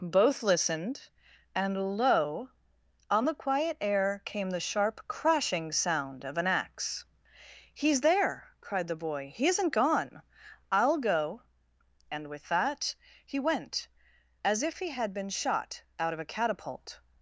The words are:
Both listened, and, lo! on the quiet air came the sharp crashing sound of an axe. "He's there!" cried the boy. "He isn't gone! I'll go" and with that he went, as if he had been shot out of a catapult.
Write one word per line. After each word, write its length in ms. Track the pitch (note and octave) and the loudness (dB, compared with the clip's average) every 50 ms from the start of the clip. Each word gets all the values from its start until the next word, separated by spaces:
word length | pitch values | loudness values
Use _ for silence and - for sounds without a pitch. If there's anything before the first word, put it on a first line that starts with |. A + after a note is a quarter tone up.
| F3+ | -8
Both 380 | E3+ E3+ F#3+ G#3 C#4+ - - | 4 6 6 6 6 4 2
listened, 580 | A#3+ G#3 F3+ E3 - - E3 D#3 E3+ A3 C#4+ - - - _ _ _ - - - _ _ _ | 2 2 4 4 2 0 -2 -2 -2 -4 -6 -8 -12 -20 _ _ _ -20 -20 -20 _ _ _
and, 420 | F#3 G3 G3 G3 G3 F#3+ G3 G3 | -2 0 0 0 -2 -2 -2 0
lo! 540 | G3+ B3 C4+ A3+ F3 D3+ D3 D3 F#3 B3+ B3+ _ _ _ _ _ _ _ _ _ _ _ _ | 2 4 4 4 4 4 0 -2 -6 -8 -10 _ _ _ _ _ _ _ _ _ _ _ _
on 160 | G3 G#3+ A#3+ | 2 2 2
the 80 | D4+ D#4 | 2 -2
quiet 420 | - - C#4 C4+ C#4 D#4 E4 D#4 _ | -2 -2 0 0 0 0 -2 -2 _
air 400 | - G3+ G3+ G3 F#3+ G3 G3+ G3+ _ | -2 0 2 2 2 0 0 -4 _
came 260 | - - G#3 G3 F#3 | -8 -6 -4 -2 -2
the 80 | F#3 F3 | -2 -4
sharp 480 | - - - G#3+ G3+ A3 G#3+ - - - | -4 -2 0 0 0 0 0 -6 -12 -10
crashing 680 | - - - D#4+ E4 D4 - - F#3 E3 D#3+ D#3+ D3+ | -10 0 2 2 2 4 2 -2 -2 -2 -4 -2 -4
sound 500 | - - F3+ E3 D3+ C#3 C3+ C3+ B2 C3+ | -2 0 0 0 0 -2 -4 -10 -10 -10
of 140 | C3+ C#3+ E3+ | -6 -4 -2
an 100 | E3+ F#3 | 0 0
axe. 560 | F#3 D3+ - - _ - - - - - - _ _ _ _ _ _ - - - - - - _ _ | 0 0 -2 -4 _ -10 -8 -8 -8 -10 -14 _ _ _ _ _ _ -20 -20 -20 -20 -20 -20 _ _
"He's 260 | - C#4 D#4 D4 B3+ | 0 2 2 2 4
there!" 480 | B3+ D#4 F4+ G4+ F#4 F3 C3+ C3+ - - _ _ | 4 4 4 4 2 0 -2 -6 -14 -20 _ _
cried 260 | - - G3+ F#3+ F3 E3+ | -10 -4 -2 -2 -2 -2
the 80 | E3 | -4
boy. 340 | D#3+ E3 D#3+ D3+ C#3 C#3 C#3 - | -4 -2 -4 -4 -4 -6 -10 -4
"He 100 | - B3+ | 0 2
isn't 280 | E4+ F#4 G4 F#4+ D#4+ - | 2 2 2 0 2 2
gone! 480 | G#3+ A#3+ D#4 D#4+ F3+ C#3+ - - - _ _ _ - - - - _ _ _ | 4 4 4 2 0 -2 -4 -10 -20 _ _ _ -20 -20 -20 -20 _ _ _
I'll 240 | F#3+ G3 A3+ C4+ E4 | 2 4 4 4 2
go" 460 | D#4 B3 G#3+ F3+ D#3 D3+ D3+ G3 A#3 _ _ _ _ _ _ _ _ _ _ _ _ _ _ | 2 2 2 2 2 0 -2 -6 -10 _ _ _ _ _ _ _ _ _ _ _ _ _ _
and 180 | D3+ D3+ D3+ D3 | -8 -8 -6 -8
with 200 | D3 C#3+ - - | -12 -12 -4 0
that 480 | F3 F3 G3+ C4+ D4 - - - - _ _ - - - _ | 0 2 2 0 -2 -4 -8 -8 -8 _ _ -20 -20 -20 _
he 120 | - - C#4 | -6 -6 0
went, 480 | B3+ - A3+ F#3+ D3 - - - - _ _ _ _ _ _ _ _ _ _ _ | 0 0 0 0 -4 -6 -8 -8 -8 _ _ _ _ _ _ _ _ _ _ _
as 200 | - G3 G#3+ G#3+ | 0 0 0 2
if 160 | C4 E4 - - | -2 -4 -4 -4
he 100 | F#4 F4 | -8 -6
had 240 | C#4 B3 A#3 G3+ | -4 -4 -4 -4
been 160 | F#3+ G3+ G3 G3 | -4 -6 -6 -4
shot 540 | F#3+ - - C#4 G3 C3+ A2+ _ - - _ _ _ - | -6 -4 -2 0 0 -2 -2 _ -14 -16 _ _ _ -4
out 160 | E3 E3 | -2 -2
of 80 | D#3+ D#3 | -2 -4
a 40 | D#3+ | -8
catapult. 760 | - - G#3+ A#3 A#3 G3+ - - C#3+ B2+ - _ - - - _ _ _ _ | -8 -4 -2 0 -2 -2 -4 -6 -10 -10 -10 _ -18 -18 -18 _ _ _ _